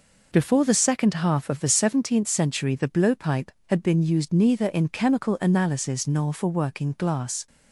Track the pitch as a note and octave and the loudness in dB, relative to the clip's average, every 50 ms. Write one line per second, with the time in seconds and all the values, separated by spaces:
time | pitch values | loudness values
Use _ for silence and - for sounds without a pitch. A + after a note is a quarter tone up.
0 | _ _ _ _ _ _ - F3 D3 - B3 C4+ D4 B3+ A3 - - - B3+ - | _ _ _ _ _ _ 0 0 2 4 2 2 4 2 2 2 2 0 0 2
1 | - G#3+ F3 E3 E3 F3+ D#3 C#3+ - - D3 C#3+ - C#3 - - G#3 G#3+ - C4+ | 0 0 0 2 0 2 0 0 0 -4 -6 -4 -2 0 0 2 0 2 0 0
2 | A#3+ - A#3+ A3+ G#3 - - - E3 D3 - - C#3+ C3+ C3+ C3 D#3 C#3+ - E3+ | 0 0 0 0 0 0 -2 0 0 0 -2 -2 -2 -2 -2 -2 -2 -2 0 2
3 | F3+ A3 B3+ _ - D#3+ C#3 C3 C3 - _ _ _ _ G3 F3 - F3+ E3 E3 | 2 2 0 _ -2 -2 -2 -2 -4 -8 _ _ _ _ -4 0 0 2 2 2
4 | E3 D#3 E3 D#3+ D3 - E3+ F3 G#3 A#3+ B3+ A3 A3 F#3+ - E3+ D#3+ D#3 - - | 2 2 0 0 0 2 2 4 4 4 2 2 -2 -2 0 0 -2 -2 -2 -2
5 | A3+ B3+ C4+ B3 - A3 G3+ - F3+ F#3 F3+ F#3 F#3 E3+ C#3+ C3 - - C3 B2 | 0 0 0 0 0 -2 -2 0 2 2 2 2 2 0 -2 -4 -4 -4 -4 -4
6 | - C#3+ D3 D3+ D3+ D3 D3 - - F3+ E3+ F3 D#3 C#3 - - C#3+ C#3+ C#3+ - | -2 -2 -2 0 -2 -2 -4 -4 -4 -4 -2 -2 -4 -4 -4 -4 -6 -6 -4 -2
7 | F3+ F3 D#3 C3 B2 B2+ - - - _ _ _ _ _ | -2 -2 -2 -2 -4 -6 -8 -10 -10 _ _ _ _ _